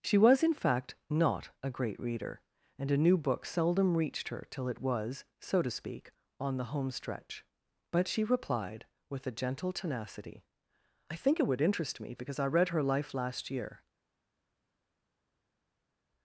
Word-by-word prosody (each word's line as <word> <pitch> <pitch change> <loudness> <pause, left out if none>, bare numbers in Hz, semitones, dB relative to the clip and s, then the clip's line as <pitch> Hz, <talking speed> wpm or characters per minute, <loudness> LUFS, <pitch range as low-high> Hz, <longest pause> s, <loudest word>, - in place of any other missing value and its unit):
She 205 - +4
was, 250 +8 +9
in 325 0 +6
fact, 125 - 0
not 160 +1 +2
a 135 - -3
great 120 -5 -3
reader, 120 -2 -5 0.4
and 140 +1 -4
a 140 - +4
new 170 +5 +7
book 140 -6 -1
seldom 175 +2 +3
reached 160 -2 -1
her - - -8
till 130 -3 -5
it 125 - -4
was, 125 0 -2
so 185 - +2
to 125 - -1
speak, 115 - -8 0.3
on 135 -1 -2
the 125 - -2
home 135 -1 -2
stretch; - - -8 0.5
but 180 +2 +3
she 220 - +1
replied, 120 - -1 0.2
with 135 -1 -6
a - - -2
gentle 130 +10 -3
tenacity, 140 - -6 0.7
"I 160 - -5
think 275 - +3
it 285 -8 +3
would 130 - +1
interest 165 -3 +1
me 120 - -8
because 130 +3 -7
I 140 - +2
read 170 +5 +4
her 165 -3 +1
life 135 +1 0
last 125 -1 -3
year." 130 -5 -6
140 Hz, 165 wpm, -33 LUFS, 125-175 Hz, 0.7 s, was